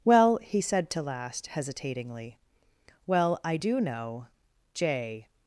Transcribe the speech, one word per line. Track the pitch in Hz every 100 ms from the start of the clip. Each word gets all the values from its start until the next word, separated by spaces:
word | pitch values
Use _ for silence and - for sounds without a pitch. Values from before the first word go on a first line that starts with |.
"Well," | 226 233 226 233
he | - 202
said | - 196 165
to | 170
last, | 143 127 123 - -
hesitatingly, | 160 139 131 139 127 120 117 113 - _ _ _ _ _ _
"well | - 180 170 175
I | 165 165
do | 185 254
know, | 180 117 117 117 123 _ _ _ _
J. | - 165 135 117 110 110 _